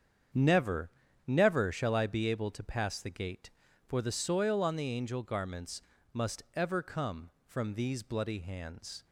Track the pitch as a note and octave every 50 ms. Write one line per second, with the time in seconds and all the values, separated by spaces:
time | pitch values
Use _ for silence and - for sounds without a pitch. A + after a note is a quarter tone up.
0 | _ _ _ _ _ _ - B2+ C3+ D3+ F3 F#3 C3 G#2 F2+ D#2 D#2+ - _ _
1 | _ _ _ _ _ - B2+ D#3 G3+ G#3+ F3 C#3 G#2 F#2 E2+ - C3 A2+ A2+ A2
2 | A2 G#2+ G#2+ A2 A2 A2+ A2+ G#2+ G#2+ G#2 - - G2 - - A#2+ G#2+ G2 - -
3 | - G2+ F2 - G2 F2+ F#2 _ - - _ _ _ _ _ _ _ _ - B2+
4 | A2 A#2+ - - - - F3 F#3 G#3 G#3+ G#3+ G3+ F#3 E3 D#3+ D#3+ D3 C3 A#2+ A#2+
5 | B2 A2 B2 B2+ A2+ - A2+ G2+ F#2+ F#2+ F2+ F2 F2 - - - _ _ _ _
6 | _ _ - A#2+ A#2 G#2+ - - - _ _ D#3+ F3 E3+ F#3 F3+ D#3 - - D#3+
7 | D3 A2+ F2 D#2+ E2 F2 _ _ _ _ - C3 A2+ G#2+ G2+ G#2+ A#2+ B2+ C3+ A#2+
8 | G#2+ _ A#2 G#2+ G#2+ A2+ A2 G2 E2+ F#2+ F#2+ F2+ E2+ D#2+ E2+ - - - - -
9 | _ _